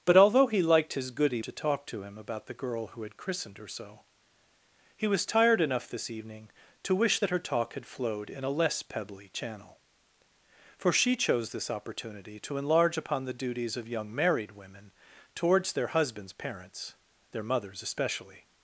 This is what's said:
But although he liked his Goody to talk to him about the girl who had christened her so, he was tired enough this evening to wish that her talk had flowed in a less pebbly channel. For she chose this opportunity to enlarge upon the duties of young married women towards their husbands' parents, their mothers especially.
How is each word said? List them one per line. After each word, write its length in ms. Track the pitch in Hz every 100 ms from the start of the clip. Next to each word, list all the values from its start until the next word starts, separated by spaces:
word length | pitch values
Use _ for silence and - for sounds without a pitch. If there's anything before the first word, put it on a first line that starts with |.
But 120 | - 180
although 300 | 202 240 254
he 160 | 214
liked 300 | 165 160 156
his 180 | 143 131
Goody 320 | 123 147 123
to 140 | 110
talk 340 | - 151 143 -
to 160 | 110
him 160 | 101 104
about 280 | 107 110 -
the 80 |
girl 320 | 117 127 117 110
who 140 | 117
had 140 | 107 -
christened 420 | - 180 - 98
her 100 | 107
so, 320 | - 104 107 _ _ _ _ _ _ _ _ _ _
he 100 | 214
was 200 | 196 -
tired 340 | 226 233 220
enough 280 | 151 127 -
this 220 | 113 -
evening 400 | 110 110 110 110 _ - _
to 120 | -
wish 260 | 190 226 -
that 120 | 196
her 100 | 180
talk 340 | - 123 117
had 120 | - -
flowed 440 | - 120 107 104
in 140 | 139
a 60 | 131
less 320 | 143 - -
pebbly 460 | - 113 101 98 101
channel. 500 | - 123 104 - - _ _ _ _ _ _ _ _ - -
For 140 | 180
she 240 | - 247 247
chose 360 | - 123 110
this 180 | 113 -
opportunity 680 | 107 117 107 117 104 95 107
to 160 | - 139
enlarge 400 | 143 160 170 160
upon 300 | - 139 131
the 80 |
duties 420 | 123 127 123 117 123
of 120 | 113
young 260 | 113 107
married 380 | 120 175 143 104
women 400 | 101 95 98 101 _ - - -
towards 400 | - 170 185 180
their 140 | - 123
husbands' 440 | 165 143 107 98
parents, 600 | - 139 98 92 - - - _ _ _
their 120 | 117
mothers 380 | 107 127 101 98
especially. 640 | - - 131 - 95 - _ _